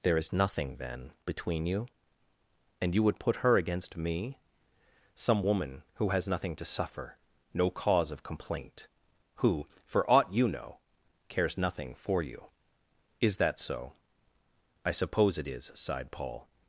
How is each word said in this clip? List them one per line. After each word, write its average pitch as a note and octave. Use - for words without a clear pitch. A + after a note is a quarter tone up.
"There E2+
is -
nothing, D2+
then, B1+
between D#2+
you? G2
And F2+
you G#2+
would G#2
put -
her B2
against F2+
me, E2+
some G#2
woman F2
who G#2
has F#2+
nothing F2
to E2+
suffer, -
no F2+
cause F2
of C#2+
complaint, -
who, F2
for -
aught B2+
you A#2
know, A#1
cares -
nothing F2
for F#2
you. C2
Is G#2
that E2
so?" B1+
"I F2
suppose F#2+
it C#2
is," B1+
sighed C2
Paul. B1